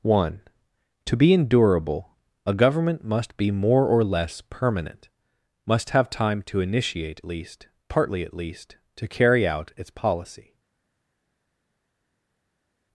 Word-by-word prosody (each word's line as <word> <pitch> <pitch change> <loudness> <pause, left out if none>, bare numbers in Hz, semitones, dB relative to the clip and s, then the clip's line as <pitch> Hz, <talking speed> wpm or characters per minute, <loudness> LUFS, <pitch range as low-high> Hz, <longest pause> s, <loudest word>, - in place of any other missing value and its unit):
One, 100 -8 +1 0.7
To - - 0
be 155 +6 +7
endurable 115 - +2 0.3
a 100 - 0
government 155 +9 +2
must 110 +1 -4
be 100 0 -1
more 115 +7 +3
or 115 -3 +3
less 85 -4 -3
permanent, 105 -11 -5 0.6
must 115 0 0
have 130 -3 +2
time 105 -2 -2
to 95 0 -3
initiate 90 -6 -4
least, 85 -1 -12 0.2
partly 95 -3 -1
at - - -12
least, 85 -1 -12 0.2
to 110 - -9
carry 120 +1 +4
out 75 -1 -6
its - - -14
policy. 85 +2 -5
105 Hz, 120 wpm, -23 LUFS, 90-120 Hz, 0.7 s, be